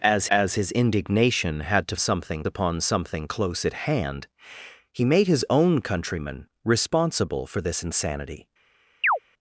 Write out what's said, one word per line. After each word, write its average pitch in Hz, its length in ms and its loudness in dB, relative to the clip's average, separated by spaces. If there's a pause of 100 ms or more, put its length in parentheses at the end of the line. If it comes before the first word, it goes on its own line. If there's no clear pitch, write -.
As 104 260 4
as 101 280 2
his 101 180 0
indignation 104 880 2
had 87 280 0
to 95 100 -4
something 85 480 -2
upon 85 360 0
something 82 460 -2
close 90 380 -4
at 82 80 0
hand, 73 540 -4 (640)
he - 120 -2
made 170 240 4
his 151 220 2
own 156 320 4
countrymen 80 640 -4 (160)
responsible 110 840 0
for - 160 -6
this 85 200 -4
insanity. 73 680 -6 (920)